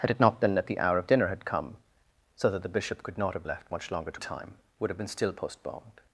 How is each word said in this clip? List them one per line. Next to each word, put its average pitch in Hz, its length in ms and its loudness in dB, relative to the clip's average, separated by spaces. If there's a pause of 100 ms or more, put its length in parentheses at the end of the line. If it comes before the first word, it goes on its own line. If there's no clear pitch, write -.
Had 120 80 2
it 117 100 0
not 113 220 8
been 101 140 4
that 90 100 2
the - 140 -4
hour 90 180 4
of 90 80 0
dinner 123 220 4
had 95 180 -6
come, 76 300 -4 (600)
so - 140 2
that 95 140 -2
the 95 120 -8
bishop - 280 -4
could 92 160 -10
not 98 160 0
have 80 120 -6
left - 240 -6
much 82 180 -6
longer 80 220 -4
to - 100 -14
time - 380 -10 (260)
would 107 100 -2
have 90 80 -4
been 104 100 -6
still 101 240 0
postponed. - 680 -10 (120)